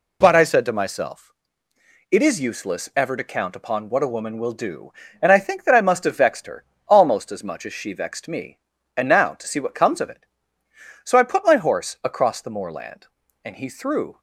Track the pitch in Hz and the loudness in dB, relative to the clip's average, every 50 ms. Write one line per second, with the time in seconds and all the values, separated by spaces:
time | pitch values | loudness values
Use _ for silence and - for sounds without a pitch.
0 | _ _ _ _ - 180 165 165 160 160 - 135 117 123 113 104 98 95 - - | _ _ _ _ 6 6 8 6 4 4 2 0 0 0 -4 -4 -4 -6 -6 -8
1 | 85 67 - _ _ _ _ _ _ _ _ _ _ _ _ _ _ _ _ _ | -8 -8 -10 _ _ _ _ _ _ _ _ _ _ _ _ _ _ _ _ _
2 | _ _ - - 277 311 240 165 131 120 107 - - 98 87 90 - - _ 135 | _ _ 2 4 4 2 2 0 -4 -4 -6 -6 -6 -6 -6 -6 -8 -4 _ -2
3 | 135 123 131 123 139 - - 127 101 92 - 98 - - 110 107 107 101 117 135 | -2 -2 -4 -8 -8 -6 -4 -4 -4 -4 -8 -12 -6 -6 -6 -6 -4 -4 -2 -2
4 | 147 131 117 113 110 113 110 113 117 120 117 - 120 98 80 62 52 - _ - | -2 -2 -4 -6 -8 -8 -8 -6 -6 -6 -6 -6 -8 -8 -8 -10 -16 -20 _ -20
5 | - - _ _ - 175 196 202 196 - 392 381 _ - 254 233 202 185 180 175 | -20 -20 _ _ 4 6 6 4 4 -2 -8 -4 _ 4 4 6 6 4 0 0
6 | - 156 - - 131 113 - - _ - 64 - _ _ _ _ _ - 208 208 | -2 -4 2 2 2 2 2 -4 _ -16 -18 -18 _ _ _ _ _ 6 6 6
7 | 180 143 110 95 - - 101 92 - 98 82 - - 107 - - - 107 92 87 | 8 6 2 -2 -4 -10 -12 -10 -10 -10 -12 -10 -12 -12 -12 -10 -10 -10 -8 -8
8 | 87 82 - - - - 165 120 76 69 _ _ _ _ _ _ _ _ _ - | -8 -8 -8 -14 -12 -10 -10 -10 -10 -12 _ _ _ _ _ _ _ _ _ -6
9 | 131 131 160 202 156 80 - _ - - - 147 131 120 _ - 165 214 339 - | 0 2 2 2 2 0 -4 _ -14 -8 -8 -6 -6 -6 _ 0 0 0 0 -2
10 | - - - _ _ _ _ _ _ _ _ _ _ _ _ _ - - - _ | -8 -10 -10 _ _ _ _ _ _ _ _ _ _ _ _ _ -20 -20 -20 _
11 | _ - - 254 247 247 - 381 - 339 320 240 160 147 107 87 - - - _ | _ 2 4 4 4 4 -2 0 4 4 4 4 4 0 -2 -2 -4 -8 -14 _
12 | - 131 - - 135 117 - - _ 123 110 104 95 85 80 67 58 53 - _ | -8 -8 -2 0 -2 -2 -2 -4 _ -10 -10 -8 -8 -8 -10 -12 -14 -14 -18 _
13 | _ _ _ _ _ _ _ _ _ 107 95 101 127 127 - - - 269 302 220 | _ _ _ _ _ _ _ _ _ -16 -12 -12 -12 -12 -12 -10 -8 -4 -4 -4
14 | 117 - - _ | -6 -8 -10 _